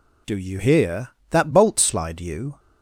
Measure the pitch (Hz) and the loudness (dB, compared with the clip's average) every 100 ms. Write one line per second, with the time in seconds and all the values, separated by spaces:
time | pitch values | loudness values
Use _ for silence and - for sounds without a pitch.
0 | _ _ - 101 92 95 110 160 92 87 | _ _ -8 -8 -6 -4 2 2 2 -4
1 | 127 _ _ 165 - 151 220 - - 98 | -10 _ _ 0 4 4 4 2 -2 -2
2 | 82 82 87 78 135 143 _ _ | -6 -8 -8 -8 -10 -12 _ _